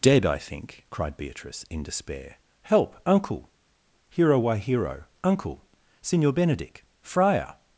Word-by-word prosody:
"Dead, 135 +1 +7
I - - +1
think," - - -14
cried - - -6
Beatrice - - -11
in 80 -2 -7
despair. 70 -1 -8 0.3
"Help, 215 -1 +2
uncle! 195 +2 +1 0.6
Hero 155 -6 +5
why, 115 -1 +1
Hero! 120 +3 -2 0.2
Uncle! 195 +2 -1 0.4
Signor 160 -6 +3
Benedick! 170 -4 -1 0.2
Friar!" 190 +2 +1
150 Hz, 125 wpm, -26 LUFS, 120-185 Hz, 0.6 s, Dead